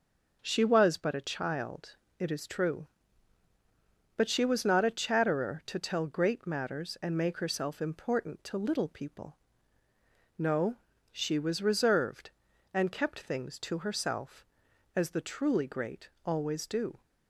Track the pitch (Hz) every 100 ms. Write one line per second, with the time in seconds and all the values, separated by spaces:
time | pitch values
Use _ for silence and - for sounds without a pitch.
0 | _ _ _ _ - - 220 226 196 160
1 | 156 143 - - 175 151 117 127 - -
2 | _ _ 170 151 - - 180 147 156 _
3 | _ _ _ _ _ _ _ _ _ _
4 | _ - 220 - 247 254 208 185 226 226
5 | - 226 226 143 113 160 - 185 - 175
6 | 160 - 180 240 - 147 127 139 175 -
7 | 170 165 170 170 165 - 143 151 156 160
8 | - 240 160 - - 196 214 311 156 -
9 | 143 - - - _ _ _ _ _ _
10 | _ _ _ - 160 151 190 247 _ _
11 | _ - - 151 156 165 202 208 233 190
12 | 120 - - _ _ _ _ 190 185 -
13 | 196 - - 135 131 - - 165 190 208
14 | 147 113 135 - _ _ _ _ _ 190
15 | 170 165 - - 294 214 131 131 113 -
16 | - _ - 160 151 156 - 220 214 -
17 | _ _